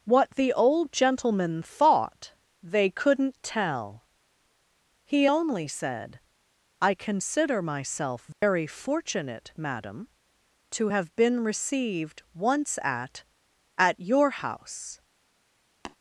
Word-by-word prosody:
What 250 +5 +5
the 265 -2 +1
old 285 +6 +3
gentleman 220 -11 +1
thought 295 - +3 0.3
they 195 +2 +2
couldn't 270 +5 +1
tell. 120 - -4 1.0
He 285 -1 +4
only 280 - +1
said: - - -7 0.6
"I 190 +2 +4
consider 215 - -1
myself 140 -4 -5
very 175 -1 +1
fortunate, 200 - -5
Madam, 140 - -8 0.6
to 220 -2 0
have 200 -6 -2
been 235 0 +3
received 215 - -3
once 260 - 0
at - - -4 0.5
at 180 -2 +5
your 270 +10 +3
house." - - -8
210 Hz, 95 wpm, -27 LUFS, 165-265 Hz, 1.0 s, What